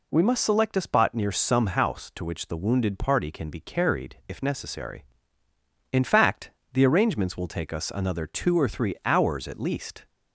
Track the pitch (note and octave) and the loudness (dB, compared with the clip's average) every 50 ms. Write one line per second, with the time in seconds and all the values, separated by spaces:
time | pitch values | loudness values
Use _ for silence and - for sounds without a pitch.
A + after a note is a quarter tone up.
0 | _ _ - D#3 F3+ A3 B3+ - - - G#3 G#3+ A3 - - G3 - - - A#2+ | _ _ 2 4 4 4 2 2 0 2 2 2 2 2 0 -4 -2 2 4 4
1 | A2+ - - A2+ G#2 G2+ F#2+ - - - B2 A#2+ A#2 G2 F2+ C3+ A#2+ C#2 - - | 4 4 2 0 -2 0 0 -2 0 2 2 2 2 2 2 0 0 0 -2 -6
2 | - - _ - F2+ E2 E2 - - _ F2+ D#2+ F2+ G#2+ B2 B2+ A2+ G#2 G2 - | -12 -16 _ -6 -6 -6 -4 -6 -6 _ -6 -2 0 0 2 2 2 0 -2 -2
3 | - - C#3 B2 F2 D2+ - - E2 D2+ - E2 - - - F3 F3+ E3+ F#2 C2 | 0 0 0 0 0 -4 -6 -6 -8 -8 -8 -10 -14 -6 -2 0 0 0 0 -2
4 | C2 - - - _ - - - C3+ C#3 C#3+ - - - - - B1+ G#1+ G1+ G#1+ | -4 -10 -14 -18 _ -12 -10 -4 -4 -4 -4 -4 -8 -12 -10 -8 -8 -10 -10 -12
5 | - _ _ _ _ _ _ _ _ _ _ _ _ _ _ _ _ _ - C3 | -16 _ _ _ _ _ _ _ _ _ _ _ _ _ _ _ _ _ 0 0
6 | B2+ - - G#3+ G3+ G2 - _ - - _ _ _ _ - B2+ C3+ C3 C#3 F#3 | 2 4 4 4 4 4 2 _ -14 -20 _ _ _ _ 2 4 4 6 6 4
7 | A3+ A#3 D#3 A2+ F#2+ F2+ - - F2+ E2+ - F#2 D#2+ - - D#2+ - - - G2 | 2 2 2 0 -2 -2 -2 -4 -6 -4 -4 -6 -6 -4 -6 -6 -6 -6 -4 -2
8 | F#2+ F#2 F2 E2 D#2+ - - - - F3+ F3 F3 D3 A2+ - - B2 G2+ F2 - | -2 0 0 -2 -4 -6 -8 -2 0 2 2 4 2 0 0 -2 -2 -2 -2 -4
9 | - A2+ C#3+ F3+ D#3 F2+ D2 C2+ - - - - A2 E3+ - - - - - - | -2 0 2 2 2 0 0 -2 -6 -8 -8 -6 -4 -4 -4 -6 -8 -14 -16 -18
10 | - _ _ _ _ _ | -20 _ _ _ _ _